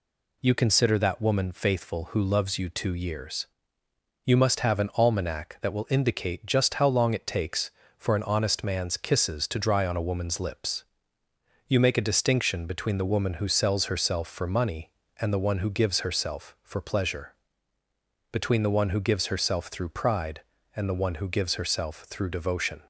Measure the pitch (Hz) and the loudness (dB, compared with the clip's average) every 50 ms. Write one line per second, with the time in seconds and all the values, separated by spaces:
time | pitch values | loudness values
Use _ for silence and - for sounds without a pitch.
0 | _ _ _ _ _ _ _ _ - 127 120 - 127 110 - - 123 110 107 104 | _ _ _ _ _ _ _ _ 2 2 4 4 4 4 4 4 4 4 4 4
1 | 104 101 - - 110 110 104 98 95 92 90 - - 104 98 90 - - - 82 | 4 2 0 2 0 2 2 2 0 -2 -4 0 2 2 2 2 -2 -6 -6 -6
2 | 82 - - 110 101 95 101 104 98 95 - - 95 90 - - - 98 90 87 | -6 -2 0 0 2 4 2 2 2 0 -4 -4 -4 -4 -4 -4 -4 -2 -2 -2
3 | 87 87 80 71 64 - - - - _ _ _ _ _ _ _ _ _ _ _ | -4 -4 -4 -6 -8 -10 -10 -10 -10 _ _ _ _ _ _ _ _ _ _ _
4 | _ _ _ _ _ - 123 127 131 127 - - - 120 107 95 104 104 - - | _ _ _ _ _ 4 6 6 6 4 2 0 2 0 2 2 0 0 2 4
5 | 117 120 113 101 90 85 80 76 - _ - - - 101 98 104 110 - 135 139 | 4 4 4 2 0 -2 -4 -6 -8 _ -10 -4 -4 -2 -2 -4 -2 0 0 2
6 | 135 123 - - - 92 85 - - - - 131 127 - - - 147 139 127 123 | 2 2 0 0 -4 -4 -4 -4 -4 0 0 2 2 0 0 2 2 4 4 4
7 | 117 117 113 - _ - - 98 80 82 - - - - _ _ _ _ _ _ | 2 2 0 -2 _ -4 -2 -2 -2 -2 -4 -6 -6 -6 _ _ _ _ _ _
8 | - - 110 104 104 104 104 107 110 101 - - - 101 95 92 90 90 - - | 0 2 2 2 2 0 0 0 2 0 -2 -2 -2 -2 -2 -2 -2 -4 -6 -6
9 | - - 147 127 - - 80 76 - - - 110 104 110 104 98 98 90 87 87 | 0 0 0 2 2 -2 -2 -6 -6 -4 -4 -2 0 2 2 2 2 0 0 -2
10 | 85 87 90 87 87 85 82 - 92 76 - _ - - - - - _ _ _ | -2 -2 -2 -2 -2 -4 -4 -4 -4 -6 -6 _ -8 -8 -8 -8 -12 _ _ _
11 | _ _ _ _ _ _ _ _ _ _ _ _ _ _ 135 123 123 127 123 120 | _ _ _ _ _ _ _ _ _ _ _ _ _ _ 4 6 6 6 4 2
12 | 104 107 98 - - - 131 127 - - - 87 82 82 90 - - 110 101 95 | 0 2 0 2 2 4 2 2 2 -2 -4 -4 -4 -6 -6 -4 -2 -2 0 0
13 | 95 95 104 104 98 95 85 82 104 95 - - - 101 98 101 - - 95 82 | 0 0 2 0 0 0 -2 -2 -2 -2 0 0 2 2 2 0 0 -2 -2 -2
14 | - - 92 85 82 - - - 90 87 92 117 123 107 82 78 85 _ _ _ | -2 -2 -2 -2 -4 -6 -6 -6 -4 -2 0 0 0 0 -4 -8 -12 _ _ _
15 | _ _ _ - 113 104 101 98 95 104 104 92 92 104 98 - 113 101 90 - | _ _ _ -4 -2 0 0 2 2 0 0 0 -2 -2 2 2 2 2 2 -2
16 | - 92 85 - - 80 73 73 - - - _ _ - - 98 - - - 101 | -4 -2 -4 -4 -4 -4 -6 -8 -12 -16 -20 _ _ -8 -8 -8 -4 0 0 0
17 | 95 - - 73 73 - _ _ _ _ _ _ _ _ _ _ _ _ _ _ | 0 0 -4 -6 -12 -16 _ _ _ _ _ _ _ _ _ _ _ _ _ _
18 | _ _ _ _ _ _ - 110 - - 123 110 107 104 101 104 104 98 92 107 | _ _ _ _ _ _ -6 -4 0 2 2 2 2 2 2 2 2 2 0 0
19 | 95 - 107 95 - - 98 92 - - 95 87 - - - - 92 85 _ - | 2 2 0 0 0 -4 -4 -4 -2 -2 -2 -2 -4 -6 -8 -6 -8 -6 _ -2
20 | - 123 110 95 80 80 78 - _ _ _ _ _ _ _ 107 101 98 92 90 | 0 0 0 0 -4 -6 -8 -12 _ _ _ _ _ _ _ -4 -4 -2 0 0
21 | 95 92 85 80 101 92 - 104 95 90 - - 87 - - - 85 78 78 - | 0 -2 -2 -4 -6 -2 -2 -2 -2 -2 -4 -4 -4 -4 -4 -4 -4 -6 -8 -12
22 | - - - - 101 90 87 87 80 92 90 87 - - 80 78 - | -16 -16 -6 -4 -4 -2 -2 -2 -2 -2 -2 0 -2 -4 -6 -8 -14